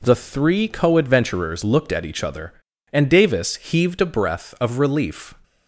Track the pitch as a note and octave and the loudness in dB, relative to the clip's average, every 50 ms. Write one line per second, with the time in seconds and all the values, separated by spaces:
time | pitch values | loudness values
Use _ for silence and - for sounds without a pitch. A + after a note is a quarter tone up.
0 | - A#2+ A#2+ - - - - C#3 C#3+ D#3+ F3+ G3+ A3 G#3+ - - - E3+ E3+ E3 | 4 2 2 2 0 -8 -4 0 0 2 2 0 -2 -4 -2 0 2 4 4 4
1 | D3 B2 C3 B2+ A2+ - - F#2 F2 D#2+ D#2+ F2 - G#2 A#2+ D#3 D3+ - F2 D#2+ | 4 4 2 2 2 0 -2 -4 -4 -4 -6 -4 0 2 2 0 0 -2 -6 -4
2 | E2+ D2+ - - - D2+ C#2 D#2 D#2+ E2+ _ _ _ _ _ _ _ _ - D3 | -4 -6 -8 -6 -6 -6 -8 -10 -14 -14 _ _ _ _ _ _ _ _ 0 0
3 | D3 C3 D#3 F#3 G#3+ F#3 A#2 F2 F2 - - - - - - E3 F3 F3+ F3+ - | 2 6 6 6 6 4 2 -2 -4 -6 -8 -10 -8 -2 0 0 0 0 -2 -4
4 | G3 E3+ - D3 - E2 E2+ F2 - - - _ B2 A2+ A#2+ B2+ C#3+ C#3 C#3 D#3 | -4 -2 0 -2 -2 -2 -2 -6 -8 -18 -6 _ -4 -4 0 0 0 0 0 -2
5 | B2 D#2 D#2 - - - - _ _ _ _ _ _ | -4 -4 -6 -12 -16 -16 -18 _ _ _ _ _ _